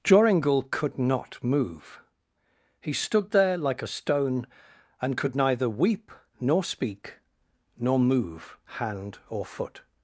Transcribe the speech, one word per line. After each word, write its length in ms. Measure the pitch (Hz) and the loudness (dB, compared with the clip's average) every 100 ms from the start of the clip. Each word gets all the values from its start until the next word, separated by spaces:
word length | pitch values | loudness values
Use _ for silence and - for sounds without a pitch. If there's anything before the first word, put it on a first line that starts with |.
Joringel 640 | - 196 226 185 143 139 - | 8 6 8 4 2 0 0
could 260 | - 147 143 | -4 -4 0
not 460 | 127 131 - - | 0 0 -4 -6
move: 560 | 120 143 101 80 - - _ _ _ _ _ _ _ _ | -2 0 -2 -6 -18 -20 _ _ _ _ _ _ _ _
he 120 | - | -8
stood 400 | 143 - 220 208 | -6 0 0 2
there 260 | 202 190 180 | 2 2 0
like 260 | 143 127 | -2 -2
a 40 | 110 | -6
stone, 600 | - - 143 139 127 127 - - - _ _ | -6 -2 0 0 -4 -8 -20 -20 -20 _ _
and 160 | 135 | -4
could 200 | 127 143 | -2 -4
neither 340 | 131 135 123 123 | 0 0 2 -2
weep 420 | 107 196 208 - - _ _ | 0 0 0 -8 -20 _ _
nor 240 | 123 170 | 0 0
speak, 540 | 180 - 120 98 - - _ _ _ _ _ - | 0 -6 -6 -6 -16 -20 _ _ _ _ _ -4
nor 240 | 120 131 | 0 2
move 560 | 127 131 92 82 - - | 2 2 -2 -10 -16 -20
hand 540 | _ - 113 101 101 - _ | _ -6 -6 -6 -10 -12 _
or 160 | 110 | -8
foot. 380 | 92 - - - _ _ | -8 -8 -10 -10 _ _